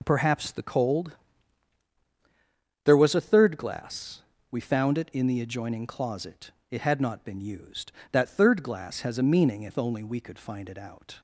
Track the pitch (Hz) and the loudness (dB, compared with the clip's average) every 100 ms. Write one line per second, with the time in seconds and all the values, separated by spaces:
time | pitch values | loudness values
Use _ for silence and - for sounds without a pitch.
0 | - 143 156 147 - - - 139 123 151 | 0 2 2 0 -4 -10 -4 0 2 0
1 | 175 - _ _ _ _ _ _ _ _ | -4 -14 _ _ _ _ _ _ _ _
2 | _ _ _ _ _ _ _ _ - 147 | _ _ _ _ _ _ _ _ 6 6
3 | 147 175 - 214 214 156 107 - - - | 6 4 4 6 6 2 -8 -8 -12 -14
4 | - - _ _ _ 120 - 135 135 147 | -14 -18 _ _ _ -10 -2 0 2 0
5 | 160 131 127 123 117 120 117 113 113 - | -2 -2 0 0 -4 -6 -6 -6 -8 -6
6 | 127 98 87 - - _ _ 123 147 143 | -6 -6 -12 -16 -20 _ _ -4 -2 0
7 | 131 107 - 98 101 98 - - - - | -2 -4 -12 -10 -10 -10 -12 -14 -16 -18
8 | - 127 123 - 214 208 131 98 90 - | -2 -2 0 4 4 4 -4 -10 -10 -8
9 | 123 117 131 175 151 104 107 139 120 110 | -6 0 4 4 4 0 -6 -4 -4 -4
10 | 110 120 - 98 - 101 95 95 101 - | -6 -8 -8 -16 -12 -12 -12 -14 -16 -18
11 | - - | -20 -20